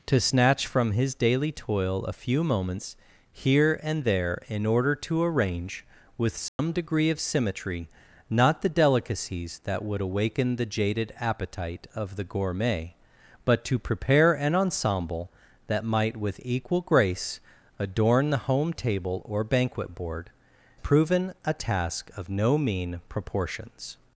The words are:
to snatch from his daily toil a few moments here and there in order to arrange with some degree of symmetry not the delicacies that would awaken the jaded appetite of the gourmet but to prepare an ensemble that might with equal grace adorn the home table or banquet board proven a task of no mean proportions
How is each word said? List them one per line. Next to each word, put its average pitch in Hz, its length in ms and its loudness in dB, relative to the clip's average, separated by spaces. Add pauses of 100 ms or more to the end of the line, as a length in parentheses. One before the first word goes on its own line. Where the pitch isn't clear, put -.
to 131 120 4
snatch 127 480 2
from 117 240 0
his 127 240 0
daily 127 360 2
toil 95 540 -2
a 104 80 -4
few 135 300 -2
moments 95 520 -2 (360)
here 147 500 2
and 156 220 -2
there 92 440 0
in 107 180 -2
order 123 300 2
to 165 280 -2
arrange 98 600 -2 (320)
with 117 180 0
some - 360 -4
degree 160 380 0
of 156 100 -2
symmetry 95 680 -4 (400)
not 127 320 4
the 190 80 0
delicacies 120 960 0
that 95 200 -4
would 101 180 -2
awaken 110 560 0
the 120 80 -2
jaded 107 540 -2
appetite 92 760 -4
of 98 200 -6
the 98 80 -4
gourmet 92 720 -2 (500)
but 120 200 4
to 127 140 0
prepare 147 540 4
an 147 220 0
ensemble 92 760 -2 (360)
that 107 180 -2
might 110 320 0
with 104 260 -4
equal 127 380 -2
grace 107 580 2 (400)
adorn 113 500 2
the 143 160 -2
home 147 280 0
table 95 520 -2
or 107 180 -2
banquet 110 520 -2
board 85 360 -6 (460)
proven 175 560 2 (100)
a 156 100 -2
task 90 640 -4
of 87 120 -8
no 107 300 2
mean 92 500 -2
proportions - 880 -6 (180)